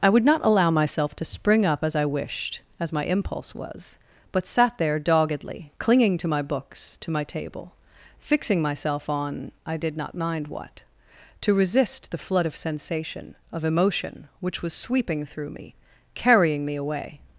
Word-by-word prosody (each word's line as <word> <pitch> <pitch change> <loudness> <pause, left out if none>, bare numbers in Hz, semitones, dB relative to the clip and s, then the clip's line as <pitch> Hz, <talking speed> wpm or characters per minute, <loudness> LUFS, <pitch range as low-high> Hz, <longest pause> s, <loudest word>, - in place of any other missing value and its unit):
I 195 - +8
would 235 +3 +5
not 305 +2 +6
allow 195 -6 +5
myself 150 -1 +1
to 165 - -4
spring 210 +6 +3
up 155 -4 +1
as 155 0 0
I 150 -1 +1
wished, 145 0 -4 0.2
as 165 -1 -4
my 150 -1 0
impulse 190 +2 -2
was, - - -10 0.3
but 185 -1 0
sat 245 0 +5
there 155 -4 +1
doggedly, 155 -1 0
clinging 230 -5 +5
to 165 - -3
my 150 -2 +1
books, 140 -1 -6
to 165 - -6
my 150 -1 -1
table, - - -8 0.5
fixing 225 - +2
myself 145 0 -2
on 145 -1 -4
I 160 - -4
did 160 -1 -4
not 150 - -6
mind 165 -3 -3
what, - - -12 0.6
to 205 - +4
resist 195 +5 +2
the 170 - -4
flood 180 -1 0
of 155 - -4
sensation, 160 0 -4 0.2
of 165 -2 -5
emotion, 175 -1 0
which 180 -1 -4
was 170 -1 -1
sweeping 175 -11 +1
through 145 +1 -9
me, - - -14 0.4
carrying 170 -12 +5
me 145 0 -4
away. 145 +1 -6
160 Hz, 175 wpm, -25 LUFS, 150-190 Hz, 0.6 s, I